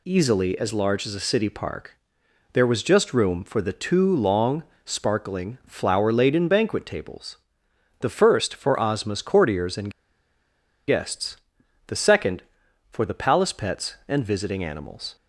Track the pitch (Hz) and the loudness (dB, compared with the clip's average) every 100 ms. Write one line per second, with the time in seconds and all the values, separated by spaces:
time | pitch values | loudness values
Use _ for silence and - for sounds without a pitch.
0 | - 185 139 101 92 - 107 107 98 101 | 2 2 4 2 0 -2 -2 0 0 0
1 | 110 101 - 127 104 - - - - _ | -4 -8 -2 0 0 -4 -8 -8 -14 _
2 | _ _ _ _ _ 127 123 113 - 202 | _ _ _ _ _ 2 2 2 4 2
3 | - 127 98 87 - 113 95 - - 180 | 4 2 2 0 -4 -4 -4 -6 0 2
4 | 190 170 98 104 117 151 - _ - - | 2 2 2 2 0 -2 -8 _ -10 -4
5 | 110 107 - 95 92 127 _ - 104 92 | -2 -2 -4 -8 -8 -12 _ -4 0 2
6 | 107 117 135 160 170 202 220 95 - 82 | 2 4 4 2 2 2 0 -4 -6 -12
7 | - - - - _ _ _ _ _ _ | -12 -16 -18 -20 _ _ _ _ _ _
8 | 120 - 226 120 - - 135 135 110 107 | -6 4 4 4 0 -4 -2 0 0 -2
9 | 110 104 - 202 160 92 87 104 101 - | -4 -8 2 4 4 0 -2 -6 -10 -12
10 | _ _ _ _ _ _ _ _ - 113 | _ _ _ _ _ _ _ _ -2 -2
11 | - - - - _ _ _ _ - - | -2 -10 -12 -14 _ _ _ _ -10 -2
12 | - 208 95 90 _ _ _ _ _ - | 4 4 2 -6 _ _ _ _ _ -4
13 | 101 - - 160 190 - 98 85 - - | -4 -2 2 2 2 -4 -6 -6 -8 -12
14 | - 143 104 98 95 95 85 76 64 50 | -4 -4 -2 -4 -4 -6 -6 -8 -12 -14
15 | - - | -16 -16